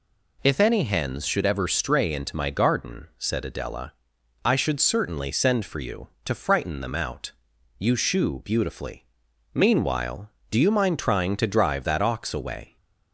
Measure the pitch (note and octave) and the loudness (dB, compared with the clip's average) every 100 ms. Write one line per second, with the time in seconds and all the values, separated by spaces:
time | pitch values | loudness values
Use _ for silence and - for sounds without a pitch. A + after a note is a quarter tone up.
0 | _ _ _ _ C#3 C3+ G#3+ A3+ A#2 F#2+ | _ _ _ _ 0 4 4 4 2 0
1 | C#2 C2+ - G2+ G2 G2+ F2+ - - D3 | 0 -4 -2 0 0 0 0 0 2 2
2 | F#2 D2 C#2 D#2 C#2+ C#2+ B2 A#2 B1 A1+ | 2 -2 -4 -2 -2 2 2 2 -6 -14
3 | C#2+ _ - C2+ C2+ - A#1+ A1+ C#2 _ | -16 _ -4 -4 -4 -6 -6 -8 -10 _
4 | _ _ _ _ A#2 C3+ - C#3+ - A3+ | _ _ _ _ 0 0 0 0 0 0
5 | G3 D#2 C#2 - C3 B2 G2+ D2 B1 G#1+ | -2 -4 -4 0 2 2 -2 -8 -8 -10
6 | - _ - A#2+ - G3 F2 C#2+ C2+ D2+ | -14 _ -6 -6 0 0 0 -6 -4 -4
7 | - B1 - _ _ _ _ _ G#2+ B2 | -4 -8 -14 _ _ _ _ _ 0 0
8 | - F#3+ A#2+ C2 - A2+ F2 - C2+ - | 0 2 0 -2 0 0 0 -2 -10 -10
9 | _ _ _ _ _ B2 G#3+ G3+ D2+ B1 | _ _ _ _ _ 2 4 4 2 0
10 | A#1+ C2 G#2+ _ _ A2 F3+ A3 F#3+ D#3 | -4 -6 -12 _ _ 2 4 4 2 0
11 | - G2+ F2+ G2+ A2 G#2+ F2 C#2 C2 D#2+ | 2 2 2 0 0 2 2 0 -2 0
12 | G#2+ A2+ - D2+ B1+ G#1+ - _ _ _ | 0 0 -4 -6 -6 -8 -12 _ _ _
13 | _ | _